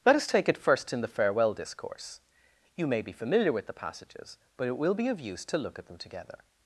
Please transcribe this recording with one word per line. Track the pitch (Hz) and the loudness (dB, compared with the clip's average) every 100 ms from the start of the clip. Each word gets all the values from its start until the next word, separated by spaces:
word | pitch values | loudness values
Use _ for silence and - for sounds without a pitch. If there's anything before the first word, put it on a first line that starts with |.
Let | 240 | 6
us | 294 | 6
take | - 214 170 | 4 2 2
it | - | 2
first | - 135 - | 4 2 2
in | 127 | -4
the | 113 | -4
farewell | - 101 104 113 | 2 2 4 2
discourse. | 92 - - - - - - _ _ _ _ _ | 0 -10 -10 -12 -12 -16 -18 _ _ _ _ _
You | - 156 | -6 -2
may | 113 | 0
be | 101 | -2
familiar | - 117 208 190 | -8 0 2 4
with | 110 - | 0 -4
the | |
passages, | - 87 - - - - - _ - | -10 -10 -10 -18 -18 -18 -20 _ -6
but | 123 | -4
it | 127 | 0
will | 156 | 0
be | 202 247 | 0 -2
of | 208 | -4
use | 113 90 | -6 -8
to | - 170 | -4 -4
look | 98 - | -4 -10
at | |
them | - 90 | -16 -16
together. | - 92 - - _ _ | -12 -12 -14 -18 _ _